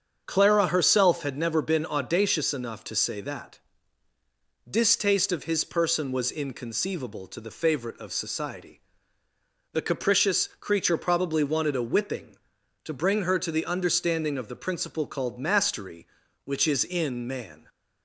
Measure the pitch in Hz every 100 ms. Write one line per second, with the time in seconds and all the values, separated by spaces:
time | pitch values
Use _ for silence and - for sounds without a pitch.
0 | _ _ - 190 202 208 180 180 - 214
1 | 190 165 147 135 165 160 139 160 151 147
2 | 123 139 202 - 135 135 123 107 - 107
3 | - 104 104 147 - - _ _ _ _
4 | _ _ _ _ _ _ - 196 226 -
5 | 202 196 - 160 - 165 - 170 160 -
6 | 139 127 120 - 139 - 117 110 196 180
7 | 123 101 95 - 110 - 160 151 117 -
8 | 104 - - - 147 98 80 78 _ _
9 | _ _ _ _ _ _ _ 160 - 170
10 | - 196 101 90 - - - 104 - 120
11 | - 175 180 156 143 156 156 135 120 143
12 | 143 117 - - _ _ _ _ - 131
13 | 180 208 175 185 170 160 160 180 175 -
14 | 175 165 156 139 110 120 - 180 151 160
15 | 147 - 127 113 147 202 - - 95 85
16 | - _ _ _ - 139 156 139 - 180
17 | 151 123 120 131 98 76 - _ _ _